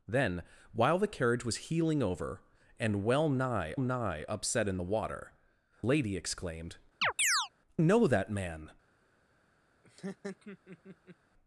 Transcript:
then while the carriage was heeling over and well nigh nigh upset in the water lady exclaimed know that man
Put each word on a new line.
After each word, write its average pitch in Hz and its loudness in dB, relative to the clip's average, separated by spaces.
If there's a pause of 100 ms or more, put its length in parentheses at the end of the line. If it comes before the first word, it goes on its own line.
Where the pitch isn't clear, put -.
then 98 0 (300)
while 135 4
the 208 2
carriage 120 0
was - -4
heeling 160 2
over 90 -2 (360)
and 104 0
well 139 4
nigh 127 0
nigh 120 -2
upset 104 0
in 92 0
the 90 -2
water 92 -4 (500)
lady 113 2
exclaimed 82 -6 (1000)
know 190 6
that 107 2
man 85 -6 (2750)